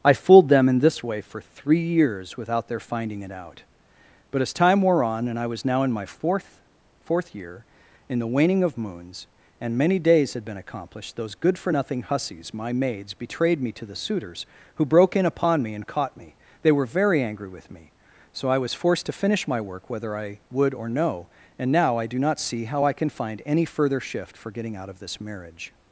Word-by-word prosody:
I 140 0 +8
fooled 185 +1 +9
them 135 -2 +7
in 130 -1 +4
this 155 0 +3
way 110 -3 -5
for 100 +2 -13
three 155 +4 0
years 140 - +1
without 115 -1 -4
their 115 - -5
finding 110 -4 -6
it 100 0 -12
out, 90 -6 -15 0.7
but 135 - 0
as 130 - -1
time 180 +3 +5
wore 185 -3 +4
on 115 +1 -2
and 115 -1 -5
I 120 - -3
was 115 -1 -6
now 130 0 +1
in 135 - +1
my 105 -4 -5
fourth 180 - -4 0.5
fourth 170 +1 -2
year, 90 -3 -14 0.4
in 125 - -2
the 120 - -2
waning 160 +11 +3
of 165 -9 -1
moons, 90 -4 -11 0.3
and 120 0 -4
many 175 +8 +3
days 160 -5 +4
had 120 - -8
been 105 -2 -10
accomplished, 95 - -13
those 110 -3 -7
good 180 +2 +1
for 185 - -2
nothing 140 -5 -2
hussies 135 - -5
my 110 +2 -6
maids 120 -6 -3
betrayed 165 +8 -1
me 120 -4 -4
to 110 +2 -13
the 100 -2 -15
suitors, 180 - -5 0.3
who 155 - +1
broke 180 +7 +6
in 190 - +2
upon 170 -2 +1
me 110 -3 -5
and 105 -1 -10
caught - - -3
me; - - -21 0.2
they 160 - +6
were 140 -2 +2
very 175 - +2
angry 105 -4 -6
with 85 -4 -18
me, 80 -5 -21 0.4
so 135 - -6
I 130 0 +3
was 125 -3 -3
forced 175 -1 +1
to - - -7
finish 200 -5 +1
my 125 -3 -1
work 95 -2 -11
whether 110 -3 -6
I 105 -1 -9
would 135 +1 +1
or 115 -3 -9
no. 125 - -2 0.3
And 130 +2 -1
now 160 -8 +3
I 115 -1 -3
do 125 +2 -5
not 150 +2 0
see 115 -1 -3
how 140 +5 -1
I 145 -1 +3
can 155 -2 -2
find 110 -4 -8
any 160 +3 +1
further 140 -3 0
shift - - -9
for 115 - -12
getting 115 0 -8
out 95 +1 -12
of 95 - -17
this 100 -1 -9
marriage. 90 -6 -12
125 Hz, 225 wpm, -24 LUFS, 105-155 Hz, 0.7 s, fooled